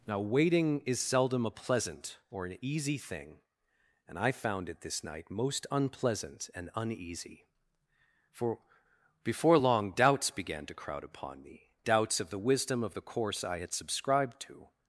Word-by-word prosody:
Now 105 -2 -2
waiting 150 - +4
is 125 -3 -1
seldom 130 -2 +3
a 110 - -2
pleasant - - -2
or 95 -2 -7
an 90 +1 -10
easy 145 +2 -2
thing, 120 - -11 0.7
and - - -13
I 120 +5 +3
found 100 -8 -4
it - - -11
this - - -4
night 80 +2 -11
most 125 +9 -2
unpleasant 135 -5 -1
and 90 -1 -9
uneasy. 110 -7 -7 0.9
For, 115 -2 -3 0.6
before 155 +9 +6
long, 120 -9 +4
doubts 140 +8 +6
began 80 -6 -7
to - - -11
crowd - - -8
upon 70 0 -12
me 70 - -21
doubts 110 0 +4
of - - -6
the 100 - -6
wisdom 130 +2 +2
of 105 - -6
the - - -8
course 105 -5 -3
I 90 -1 -3
had 90 - -10
subscribed 135 -3 +1
to. - - -14
115 Hz, 160 wpm, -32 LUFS, 100-135 Hz, 0.9 s, before